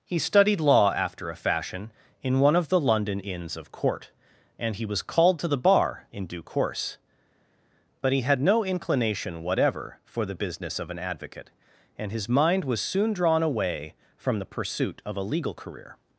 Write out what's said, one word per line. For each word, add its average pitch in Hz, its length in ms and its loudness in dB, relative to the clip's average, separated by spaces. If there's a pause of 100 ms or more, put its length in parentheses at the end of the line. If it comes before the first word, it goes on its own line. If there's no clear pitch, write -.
He 175 140 0
studied 202 420 4
law 123 300 6
after 87 380 -2
a 82 60 -6
fashion 92 560 -2 (300)
in 131 180 2
one 143 160 6
of 170 140 2
the 185 100 4
London 107 400 2
Inns 87 380 -6
of 80 140 -12
Court, - 400 -2 (460)
and 113 180 -4
he 110 100 -4
was 101 180 -2
called 170 360 2
to 175 80 -4
the 143 100 0
Bar 123 540 2
in 98 160 -6
due 87 160 -8
course; - 540 -4 (1040)
but 131 120 2
he 135 100 2
had 131 180 2
no 202 240 2
inclination 113 800 -2
whatever 90 600 0
for - 200 -4
the 95 100 -4
business 87 440 -6
of 82 120 -6
an 87 80 -8
advocate, 87 520 -8 (480)
and 107 120 -6
his 104 180 -6
mind 156 360 2
was 127 160 -2
soon 214 320 -2
drawn 170 300 2
away 92 520 -2 (220)
from 113 220 -2
the 98 80 -4
pursuit 110 600 -4
of 104 100 -6
a 98 60 -2
legal 113 320 -4
career. 62 420 -14 (220)